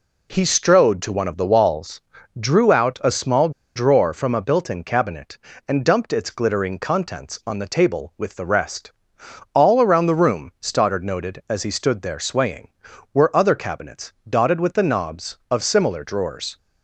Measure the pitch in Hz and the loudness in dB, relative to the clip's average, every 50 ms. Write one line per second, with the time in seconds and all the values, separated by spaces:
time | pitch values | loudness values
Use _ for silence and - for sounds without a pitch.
0 | _ _ _ _ _ _ - 190 185 160 - - - 175 180 190 160 117 101 90 | _ _ _ _ _ _ -2 -2 0 0 0 0 4 6 6 6 6 4 2 0
1 | - 110 98 98 95 90 82 82 90 95 110 113 107 90 78 78 90 - - - | -4 -4 -4 -2 -4 -4 -4 -4 0 4 4 4 4 4 2 -2 -8 -12 -18 -18
2 | _ _ _ - - _ _ 123 107 123 147 202 240 220 160 120 117 127 127 - | _ _ _ -20 -20 _ _ -8 -4 2 2 4 6 6 4 4 2 0 -2 0
3 | - 131 - - - 135 123 131 156 170 143 _ _ _ _ 120 120 135 143 123 | -2 -2 -2 0 -2 0 2 2 2 0 -2 _ _ _ _ 0 2 4 4 4
4 | 92 82 80 - - 127 117 110 98 139 147 180 175 - 101 87 82 - 117 120 | 4 2 -2 -4 -4 -2 -2 -2 -2 0 -2 -2 -2 -4 -8 -8 -6 -2 -2 -2
5 | 120 98 82 73 - _ - _ _ - - - _ - 135 143 123 165 185 233 | -2 -2 -8 -12 -14 _ -20 _ _ -20 -20 -18 _ -4 -4 0 2 2 2 2
6 | 226 _ 143 113 - - _ - 120 110 104 101 95 92 95 90 - - 165 190 | 0 _ -4 -4 -4 -6 _ -2 0 0 0 0 -2 -4 -6 -8 -4 -4 -2 -4
7 | 180 - - 73 69 - - - _ 113 107 101 101 - - 160 180 175 101 78 | -4 -6 -10 -14 -12 -14 -16 -12 _ -8 -6 -6 -8 -4 0 0 2 2 0 -6
8 | 71 - _ - 104 101 - - 92 85 104 101 80 - - - _ - _ _ | -10 -12 _ -10 -10 -8 -8 -10 -4 0 0 0 0 -2 -10 -14 _ -18 _ _
9 | _ _ _ _ - - - - - _ _ 135 147 185 226 262 247 208 175 165 | _ _ _ _ -20 -20 -20 -20 -20 _ _ 4 6 6 6 4 4 4 4 4
10 | 170 170 165 160 175 143 101 80 73 - _ _ - - - 131 110 101 95 92 | 4 2 2 4 2 2 2 -2 -8 -14 _ _ -12 -4 0 0 0 2 0 -2
11 | 92 98 95 90 - 92 92 - _ _ 113 101 - 107 98 - - 139 123 98 | -4 -4 -6 -6 -6 -8 -12 -12 _ _ -6 -4 -4 -6 -8 -2 -2 -2 -2 -2
12 | - 92 78 73 - - - 127 131 104 76 - - _ _ _ _ - - - | -4 -8 -8 -6 -8 -4 -2 -2 -2 -2 -4 -10 -18 _ _ _ _ -20 -20 -20
13 | _ _ _ 135 147 - - 160 196 202 156 - - 101 80 - 80 69 60 - | _ _ _ 2 2 4 4 2 2 2 0 0 -4 -8 -8 -8 -12 -18 -16 -18
14 | - - _ _ _ 110 123 113 117 139 175 165 175 175 - 220 196 156 120 98 | -18 -20 _ _ _ -2 0 2 2 2 0 0 -2 -2 0 0 0 0 0 -2
15 | 87 78 80 90 - - - _ _ _ 127 113 - - - 208 185 123 87 78 | -4 -6 -12 -12 -14 -16 -16 _ _ _ -4 -2 -2 0 0 2 0 0 -4 -6
16 | 73 - 104 101 92 78 65 - - - - _ _ _ _ _ | -10 -6 -4 -4 -4 -4 -6 -10 -12 -14 -14 _ _ _ _ _